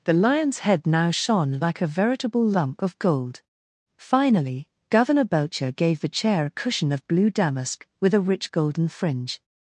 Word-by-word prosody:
The 170 - +2
lion's 270 - +2
head 190 -6 +1
now 165 +1 +3
shone 165 - 0
like 170 +2 -2
a 180 - +1
veritable 235 - 0
lump 180 - 0
of 190 -1 -3
gold. 130 -9 -1 0.6
Finally, 190 - +1 0.2
Governor 270 +5 +4
Belcher 150 - -2
gave 165 +1 0
the 155 - -3
chair 200 -1 0
a 145 - -6
cushion 180 -12 -2
of 140 -1 -5
blue 185 +5 +3
damask, 140 -12 -2
with 195 +1 +2
a 210 - +5
rich 190 +1 -2
golden 165 -1 0
fringe. 135 -7 -5
170 Hz, 170 wpm, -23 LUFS, 150-215 Hz, 0.6 s, a